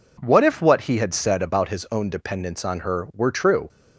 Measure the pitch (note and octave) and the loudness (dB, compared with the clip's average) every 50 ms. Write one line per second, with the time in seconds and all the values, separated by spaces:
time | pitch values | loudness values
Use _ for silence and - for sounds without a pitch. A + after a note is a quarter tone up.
0 | _ _ _ - - A#2 C3+ G3+ C#4+ D#4 - - E3+ D#3 C#3 - - - B2 A2 | _ _ _ -12 0 4 6 6 6 4 0 2 4 4 4 4 2 -2 -2 0
1 | A#2 F#2 E2+ - - A2 G2 F#2 F#2 E2 F#2+ G2 F#2 - G#2+ F2+ - - A2+ A2 | -2 -2 -4 -4 0 0 0 0 -2 0 0 0 0 -2 -4 -10 -8 -6 -4 -4
2 | G#2 G2 E2+ E2+ _ - G2 F#2 F2+ F2+ E2+ - - F#2+ F2+ F2 - G2 F2+ F2+ | -4 -4 -6 -8 _ -8 -8 -6 -6 -8 -8 -6 -6 -6 -6 -6 -4 -4 -4 -4
3 | F2+ C#3 _ G2 A#2 C3 B2+ - - F#3+ F#3+ - A2 - _ _ _ _ _ | -6 -8 _ -2 -2 -2 -2 2 2 2 2 2 -2 -8 _ _ _ _ _